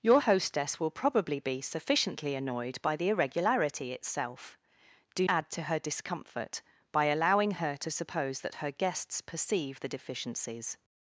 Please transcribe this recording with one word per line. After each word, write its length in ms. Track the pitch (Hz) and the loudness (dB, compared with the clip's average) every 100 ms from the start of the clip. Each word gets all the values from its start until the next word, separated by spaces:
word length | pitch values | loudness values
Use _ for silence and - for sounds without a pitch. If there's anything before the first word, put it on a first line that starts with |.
Your 180 | 220 269 | 8 8
hostess 600 | 254 190 - 147 143 - | 8 4 4 -2 -2 -2
will 120 | 156 | -2
probably 480 | - 277 247 160 143 | 2 2 2 2 -2
be 200 | 135 131 | -2 -4
sufficiently 720 | - 165 - 285 - - 147 | -4 -6 0 2 2 -2 -4
annoyed 480 | 135 135 123 120 - | -2 -2 -2 -4 -2
by 140 | 156 156 | -2 0
the 140 | 180 | 0
irregularity 800 | 214 139 165 190 247 151 - 127 | 2 2 2 2 4 0 -2 -8
itself; 680 | 127 - - 123 127 - - _ _ - _ _ | -8 -6 -4 -4 -8 -18 -20 _ _ -20 _ _
do 140 | - 185 | 0 2
add 220 | 175 151 | 2 0
to 140 | - | -8
her 140 | 147 160 | -2 -2
discomfort 840 | - - - - - 120 - - _ _ _ | -2 -8 -6 -8 -6 -8 -8 -10 _ _ _
by 140 | 151 147 | 2 2
allowing 460 | 147 165 202 208 | 2 4 4 4
her 240 | 180 160 143 | 0 -2 -2
to 140 | 165 | -6
suppose 500 | - 156 170 139 135 | -6 -4 -2 -2 -4
that 160 | - - | -8 -6
her 160 | 147 | -6
guests 480 | 139 185 165 - - | -2 -2 -2 -8 -10
perceive 600 | - 160 - 202 139 135 | -8 -6 0 0 0 -6
the 80 | 131 | -8
deficiencies. 880 | 131 - 127 123 117 - 117 113 - _ _ | -6 -8 -6 -6 -6 -8 -8 -10 -12 _ _